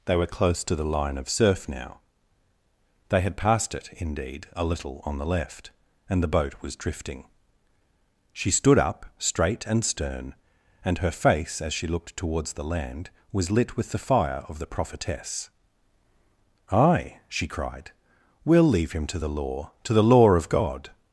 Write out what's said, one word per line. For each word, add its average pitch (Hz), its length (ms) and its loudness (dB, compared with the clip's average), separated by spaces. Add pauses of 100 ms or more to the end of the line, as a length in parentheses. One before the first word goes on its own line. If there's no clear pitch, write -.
They 92 100 2
were 87 120 2
close - 360 0
to 90 120 0
the 76 100 -4
line 73 320 -2
of 67 120 -10
surf 98 400 2
now; 64 320 -12 (1080)
they 95 120 4
had 92 160 -2
passed 107 380 0
it, - 220 -12
indeed, 71 560 -8
a 85 120 -2
little 78 400 -4
on 76 140 -6
the 73 80 -6
left, 85 420 -6 (400)
and 92 140 0
the 80 100 -2
boat 76 280 0
was - 140 -10
drifting. - 520 -10 (1040)
She - 160 -4
stood 127 300 6
up, 73 260 -2 (140)
straight - 480 -2
and 110 180 0
stern, 67 480 -6 (500)
and 92 160 -2
her 85 120 0
face, 80 500 0
as 78 100 -6
she - 140 -6
looked 82 320 -6
towards 80 360 -6
the 73 100 -10
land, 76 480 -8 (200)
was 92 200 -2
lit 113 260 0
with - 140 -6
the - 80 -6
fire 73 480 0
of 78 100 -12
the 80 80 -8
prophetess. - 840 -8 (1200)
"Aye," 113 480 4 (100)
she - 180 -4
cried, 65 440 -8 (520)
"we'll 170 200 6
leave 92 300 2
him 78 120 -4
to 87 140 -6
the 78 120 -4
law 73 440 -6 (100)
to - 100 -2
the 107 100 6
law 117 260 10
of 87 180 6
God!" 71 440 -2 (220)